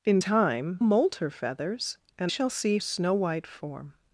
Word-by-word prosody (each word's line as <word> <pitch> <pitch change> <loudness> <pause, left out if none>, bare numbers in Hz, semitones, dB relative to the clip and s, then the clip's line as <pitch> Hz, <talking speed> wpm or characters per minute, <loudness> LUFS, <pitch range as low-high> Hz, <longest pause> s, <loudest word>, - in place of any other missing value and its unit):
In 205 -3 +5
time 185 - +2
moult 230 - +4
her 155 -4 -4
feathers, 160 - -5 0.2
and 180 -1 -1
shall 255 +9 0
see 210 -4 +1
snow 185 0 0
white 165 -5 -1
form." 145 0 -12
185 Hz, 160 wpm, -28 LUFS, 160-215 Hz, 0.2 s, In